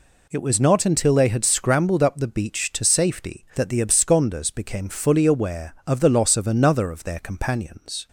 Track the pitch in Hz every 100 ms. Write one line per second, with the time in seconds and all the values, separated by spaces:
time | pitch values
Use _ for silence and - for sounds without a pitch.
0 | _ _ _ 147 123 117 139 196 196 156
1 | 147 139 131 117 - - 127 135 180 180
2 | 143 - 131 110 107 - - - 107 -
3 | 180 - - - - - 98 120 107 -
4 | - 165 127 85 78 - - 95 98 -
5 | 147 151 156 143 101 85 82 - - 127
6 | 151 120 110 120 101 113 139 139 92 82
7 | - 85 - 95 - 123 87 - - -
8 | -